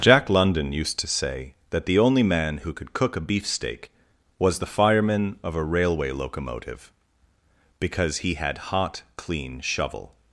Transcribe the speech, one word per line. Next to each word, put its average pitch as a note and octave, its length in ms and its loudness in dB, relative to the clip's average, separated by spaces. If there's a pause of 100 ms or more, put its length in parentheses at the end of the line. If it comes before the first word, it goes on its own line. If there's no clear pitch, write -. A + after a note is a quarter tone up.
Jack B2+ 300 6
London F2+ 420 4
used D2+ 240 -4
to - 80 -6
say C2 480 -6 (160)
that E2+ 160 -2
the F#2 140 4
only B2+ 240 6
man D#2+ 400 2
who E2 100 -6
could - 180 -12
cook - 240 -2
a F2 60 -4
beefsteak D#2+ 720 -4 (480)
was F#2 200 2
the - 80 -4
fireman G#2+ 800 2
of E2+ 120 -4
a D#2+ 80 0
railway E2 480 0
locomotive, B1+ 840 -8 (880)
because F2 380 -2
he F2+ 160 -2
had D2 220 -4
hot, - 460 -4 (140)
clean C2 420 -6
shovel. A1 540 -6 (200)